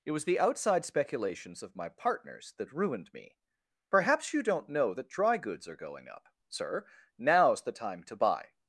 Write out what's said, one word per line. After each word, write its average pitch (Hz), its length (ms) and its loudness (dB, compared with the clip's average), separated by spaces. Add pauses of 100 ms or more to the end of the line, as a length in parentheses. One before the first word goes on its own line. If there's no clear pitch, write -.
It 156 60 -4
was 151 140 -2
the 180 140 2
outside 190 460 2
speculations 101 760 -4
of 101 140 -14
my 85 140 -8
partners - 680 -6
that 104 160 -8
ruined 143 400 -4
me. - 240 -18 (520)
Perhaps 202 440 2
you 302 80 0
don't 202 280 0
know 143 240 2
that 92 180 -8
dry 220 260 2
goods 107 320 -8
are 80 80 -12
going 71 320 -12
up, - 180 -18 (220)
sir? - 380 -6 (320)
Now's 143 460 4
the 120 80 -4
time 95 320 -10
to 113 120 -12
buy." 98 340 2 (180)